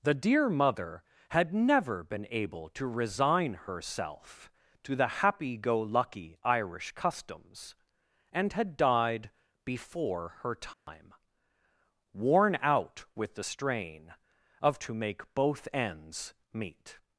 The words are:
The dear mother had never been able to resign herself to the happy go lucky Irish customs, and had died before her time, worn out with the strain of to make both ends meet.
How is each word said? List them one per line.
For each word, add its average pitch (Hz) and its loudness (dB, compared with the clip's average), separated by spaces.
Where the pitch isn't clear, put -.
The 147 4
dear 247 4
mother 123 2
had 165 2
never 208 2
been 104 -6
able 87 -4
to - -6
resign 123 0
herself - -10
to 135 -4
the 127 4
happy 143 0
go 113 2
lucky 107 -2
Irish 107 -2
customs, - -6
and 196 0
had 190 -4
died 117 2
before 117 -4
her 120 -4
time, - -18
worn 160 4
out 135 0
with 107 -4
the 104 -8
strain 87 -4
of 147 2
to - -10
make 107 -6
both 139 2
ends 82 -6
meet. - -10